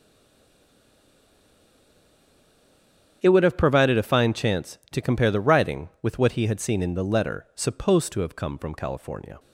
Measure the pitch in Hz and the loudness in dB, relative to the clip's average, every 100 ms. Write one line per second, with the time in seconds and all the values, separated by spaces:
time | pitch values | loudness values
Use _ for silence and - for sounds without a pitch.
0 | _ _ _ _ _ _ _ _ _ _ | _ _ _ _ _ _ _ _ _ _
1 | _ _ _ _ _ _ _ _ _ _ | _ _ _ _ _ _ _ _ _ _
2 | _ _ _ _ _ _ _ _ _ _ | _ _ _ _ _ _ _ _ _ _
3 | _ _ 185 185 175 - 160 139 135 117 | _ _ 4 6 4 2 2 4 4 2
4 | - 127 117 110 117 92 - - _ - | 2 2 2 0 0 -2 -4 -18 _ -6
5 | - 117 117 101 110 156 90 67 - _ | -2 0 2 2 2 2 2 -6 -10 _
6 | 113 - 123 - 110 104 - 104 87 87 | -6 0 0 2 -4 -2 -2 0 0 -2
7 | 95 110 90 50 - - - - - 180 | 0 0 -2 -8 -14 -6 -6 -4 2 2
8 | - - 82 - 80 71 78 78 67 67 | 0 -4 -6 -6 -8 -6 -10 -8 -8 -8
9 | - 58 - - _ | -10 -12 -12 -18 _